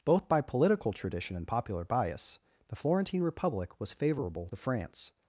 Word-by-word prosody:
Both 170 +6 +5
by 160 -2 +5
political 145 - +3
tradition 90 -1 -5
and 85 - -8
popular 115 -7 -2
bias - - 0 0.3
the - - -8
Florentine 185 +3 +1
republic 160 - -2
was 105 - -2
favorable 90 - -1
France. 125 -10 -2
130 Hz, 150 wpm, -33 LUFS, -, 0.3 s, Both